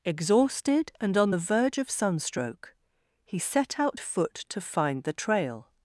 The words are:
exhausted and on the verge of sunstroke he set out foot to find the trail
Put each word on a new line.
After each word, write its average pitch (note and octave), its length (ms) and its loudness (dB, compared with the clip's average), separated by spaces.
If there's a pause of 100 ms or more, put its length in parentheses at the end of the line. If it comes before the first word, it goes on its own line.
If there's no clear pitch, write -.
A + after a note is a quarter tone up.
exhausted A#3 960 2
and G3 160 0
on G#3 160 4
the F#3+ 100 2
verge G#3+ 380 2
of C4+ 140 -4
sunstroke - 840 -4 (480)
he - 140 -6
set - 420 -2
out D4 200 0
foot - 360 -2 (160)
to G#3 100 -6
find C#3+ 440 -2
the D#3 100 -4
trail C#3 560 -4 (160)